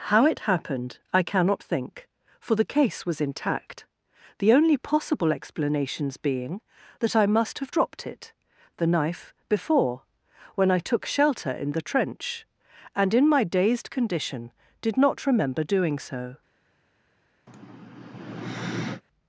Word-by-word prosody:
How 215 +5 +6
it 315 - +3
happened 135 - -2 0.2
I 185 0 +5
cannot 190 +2 +1
think, - - -6 0.3
for 225 - 0
the 220 0 +2
case 285 -4 +1
was 165 -3 -3
intact, 140 -2 -4 0.5
the 215 +3 +6
only 305 +2 +6
possible 290 - 0
explanations 145 -3 -3
being 140 - -3 0.4
that 230 -1 0
I 210 -2 +6
must 220 +2 +1
have 275 -1 -7
dropped 335 - -1
it - - -12 0.4
the 165 - +1
knife 170 0 -1
before 210 - +1 0.5
when 190 -1 +4
I 180 - +3
took 235 +7 -2
shelter 285 - +1
in 145 +3 -4
the 165 - -2
trench 455 - -3 0.5
and 200 +1 +2
in 280 +6 +6
my 285 -5 +5
dazed 200 +7 +1
condition 155 - -3 0.3
did 225 +1 -2
not 280 +1 +3
remember 155 - +1
doing 165 -3 +1
so. 125 -2 -8
195 Hz, 130 wpm, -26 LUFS, -, 0.5 s, How